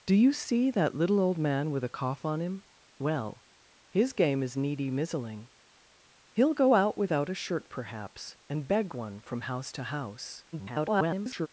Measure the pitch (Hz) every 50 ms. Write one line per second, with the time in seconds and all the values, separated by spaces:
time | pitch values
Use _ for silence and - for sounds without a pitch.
0 | _ - 190 202 233 269 285 - - - 247 240 247 269 247 208 160 - - 143
1 | 165 175 208 202 185 185 185 165 151 147 139 135 147 156 143 135 123 120 - -
2 | 131 127 135 - - 156 156 160 170 180 190 196 - _ _ _ _ _ _ _
3 | 135 151 160 139 110 107 - - _ _ _ _ _ _ _ _ _ _ - 180
4 | 240 262 - - 175 147 139 135 135 127 123 135 135 143 143 135 139 135 131 135
5 | 156 165 - 143 120 113 110 104 113 - _ _ _ _ _ _ _ _ _ _
6 | _ _ _ _ _ _ _ 214 254 311 311 - 269 262 254 196 196 214 - -
7 | 202 180 165 143 147 160 185 - - - 185 151 - - - - 117 107 117 107
8 | 104 95 _ - - - - _ _ _ 143 156 139 135 196 220 214 175 151 123
9 | 113 107 101 101 - - 123 120 117 - 127 127 131 - - - 123 107 143 147
10 | 131 104 104 123 - - - - - _ - 151 98 - 120 143 151 175 214 196
11 | 160 165 160 190 208 254 - - 160 -